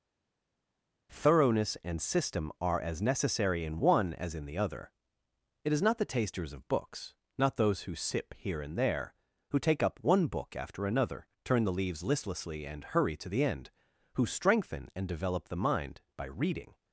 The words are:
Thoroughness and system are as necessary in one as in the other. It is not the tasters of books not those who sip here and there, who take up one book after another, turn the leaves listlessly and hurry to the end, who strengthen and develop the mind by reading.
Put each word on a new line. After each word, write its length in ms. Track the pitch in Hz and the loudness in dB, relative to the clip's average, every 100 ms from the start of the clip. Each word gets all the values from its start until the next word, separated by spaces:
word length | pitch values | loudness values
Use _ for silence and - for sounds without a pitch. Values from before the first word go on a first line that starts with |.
| _ _ _ _ _ _ _ _ _ _ _ | _ _ _ _ _ _ _ _ _ _ _
Thoroughness 640 | - 147 165 135 110 104 - | 2 6 8 6 6 2 -2
and 180 | 87 82 | -4 -2
system 500 | - - - 90 78 - | 0 0 0 -2 -4 -2
are 180 | 87 85 | 0 2
as 220 | 80 78 | 0 0
necessary 600 | 110 135 135 - 98 85 | 0 2 0 2 2 2
in 160 | 80 80 | -2 2
one 340 | 143 151 92 | 4 4 2
as 220 | - 87 | -2 -6
in 100 | 78 | -6
the 120 | 71 80 | -6 -2
other. 360 | 101 71 - _ _ _ _ _ _ _ | -2 -4 -12 _ _ _ _ _ _ _
It 80 | 156 | -2
is 80 | 147 | 2
not 160 | 208 233 | 2 2
the 80 | |
tasters 480 | 208 131 107 - 78 | 0 0 -2 -4 -6
of 160 | 71 - | -8 -2
books 460 | 131 - - - _ _ - | -2 -2 -16 -16 _ _ 0
not 180 | 135 | 0
those 280 | - 107 98 | 4 2 2
who 120 | - | -4
sip 380 | 82 - - - | -6 -2 -2 -4
here 280 | - 104 78 | -8 -4 -4
and 160 | 73 87 | -4 -2
there, 360 | 127 76 64 _ _ _ _ | 0 -2 -6 _ _ _ _
who 100 | 139 | 0
take 200 | - - | 2 2
up 160 | 101 - | 0 0
one 260 | - 196 160 | 2 2 2
book 300 | 78 - - | -2 -6 -8
after 280 | 67 - | -8 -4
another, 400 | 101 123 101 69 - _ | 0 0 0 -4 -12 _
turn 180 | - 123 | 0 2
the 80 | 104 | 2
leaves 320 | 90 92 80 | 0 -2 -2
listlessly 640 | 90 143 104 87 85 78 73 | -2 -2 -2 -6 -6 -8 -8
and 160 | 76 | -10
hurry 320 | - 170 117 | -4 0 0
to 140 | 78 90 | -2 -4
the 160 | 104 | 0
end, 260 | 143 71 64 _ _ _ _ | 0 -2 -8 _ _ _ _
who 100 | - | -2
strengthen 640 | 120 - 185 226 - 73 64 | 0 2 2 2 0 -6 -6
and 140 | - 92 | -6 -4
develop 400 | 82 92 90 - | -2 0 -2 -2
the 80 | |
mind 460 | 87 123 117 69 - _ - | -2 0 0 -4 -12 _ -12
by 80 | |
reading. 500 | 69 73 165 120 - _ _ | -10 -4 -2 -2 -8 _ _